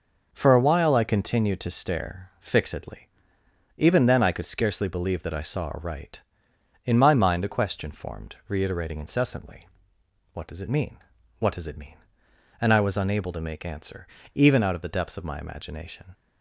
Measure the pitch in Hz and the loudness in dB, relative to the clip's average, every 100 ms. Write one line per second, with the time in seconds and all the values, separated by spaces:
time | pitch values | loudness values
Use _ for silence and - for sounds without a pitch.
0 | _ _ _ - 139 127 123 175 165 131 | _ _ _ 2 6 6 6 4 4 4
1 | 110 104 - 117 107 95 87 - - 85 | 2 0 0 0 0 -2 -4 -6 -4 -4
2 | - 92 - _ - 117 - 76 - - | -6 -12 -18 _ 0 0 0 -10 -10 -18
3 | _ _ _ _ _ _ _ - 160 180 | _ _ _ _ _ _ _ 2 4 6
4 | 123 127 95 - 90 - 110 - 98 90 | 6 4 4 0 -6 -2 -2 0 -4 -2
5 | 90 87 82 78 76 95 78 73 85 71 | -2 -2 -4 -6 -4 -6 -6 -6 -8 -10
6 | - - _ _ _ _ _ _ - 120 | -12 -18 _ _ _ _ _ _ 2 6
7 | 139 143 95 87 98 - 104 - 76 - | 6 6 4 2 -2 -2 -2 -4 -10 -10
8 | - 52 - - - 98 95 87 80 76 | -12 -12 -14 -18 -4 -2 0 -2 -4 -6
9 | 76 123 123 - - - - _ _ _ | -4 -2 -2 -6 -14 -20 -20 _ _ _
10 | _ _ _ - 82 85 98 143 117 - | _ _ _ -12 -10 -10 -2 -2 -2 -10
11 | _ _ _ _ 107 92 80 76 71 - | _ _ _ _ -2 -2 -10 -10 -16 -20
12 | _ _ _ _ _ _ 117 110 101 98 | _ _ _ _ _ _ 2 4 4 0
13 | 95 104 90 82 80 78 87 76 - - | -2 -2 -4 -6 -8 -8 -8 -10 -12 -16
14 | - - - - 143 135 101 87 82 95 | -20 -20 -12 4 6 6 2 -2 -4 -4
15 | 87 - 80 73 78 76 - 78 80 - | -4 -6 -8 -8 -10 -12 -12 -12 -12 -16
16 | - - _ _ | -20 -20 _ _